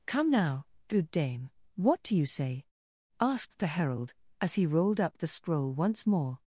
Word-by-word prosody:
"Come 300 +5 +1
now, 160 - +2 0.2
good 190 -6 0
dame, 130 -5 -2 0.2
what 275 - +3
do 210 - +1
you 155 -5 +3
say?" 135 0 -1 0.5
asked 245 -1 0
the 185 -7 -1
herald, 130 -8 -2 0.3
as 180 -4 +2
he 190 -3 +3
rolled 180 +7 +2
up 165 - 0
the 165 - -2
scroll 150 -5 +1
once 195 +12 0
more. 140 -11 +1
165 Hz, 175 wpm, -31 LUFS, 135-210 Hz, 0.5 s, what